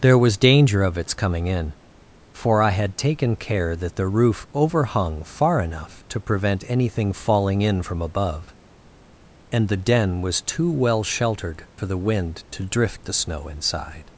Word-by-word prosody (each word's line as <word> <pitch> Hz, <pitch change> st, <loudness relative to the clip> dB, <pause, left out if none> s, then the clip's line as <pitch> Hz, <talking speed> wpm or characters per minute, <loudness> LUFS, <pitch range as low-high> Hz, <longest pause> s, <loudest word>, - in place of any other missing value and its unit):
There 130 Hz, -1 st, +8 dB
was 120 Hz, -3 st, +5 dB
danger 130 Hz, -2 st, +7 dB
of 95 Hz, -3 st, 0 dB
its 85 Hz, -, -2 dB
coming 85 Hz, -4 st, -2 dB
in, 85 Hz, -4 st, -3 dB, 0.6 s
for 110 Hz, -2 st, +3 dB
I 110 Hz, -, +4 dB
had 95 Hz, 0 st, -2 dB
taken 140 Hz, -5 st, 0 dB
care 90 Hz, -9 st, -3 dB
that 85 Hz, 0 st, -7 dB
the 95 Hz, -, -1 dB
roof 110 Hz, +3 st, +2 dB
overhung 115 Hz, -, 0 dB
far 75 Hz, -5 st, +1 dB
enough 80 Hz, -2 st, -9 dB
to -, -, -5 dB
prevent 100 Hz, -2 st, -1 dB
anything 120 Hz, -4 st, 0 dB
falling 100 Hz, -1 st, +1 dB
in 100 Hz, -4 st, +1 dB
from 90 Hz, -1 st, -6 dB
above, 85 Hz, -2 st, -4 dB, 1.0 s
and 115 Hz, -3 st, +1 dB
the 105 Hz, 0 st, -1 dB
den 95 Hz, -3 st, +1 dB
was 90 Hz, -1 st, 0 dB
too 165 Hz, +1 st, -1 dB
well 120 Hz, -7 st, +1 dB
sheltered 95 Hz, -7 st, -3 dB
for -, -, -7 dB
the 95 Hz, -1 st, -4 dB
wind 90 Hz, -4 st, -3 dB
to 95 Hz, -, -8 dB
drift 105 Hz, 0 st, -2 dB
the -, -, 0 dB
snow 75 Hz, -3 st, -4 dB
inside. 75 Hz, +1 st, -4 dB
100 Hz, 170 wpm, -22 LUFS, 85-115 Hz, 1.0 s, There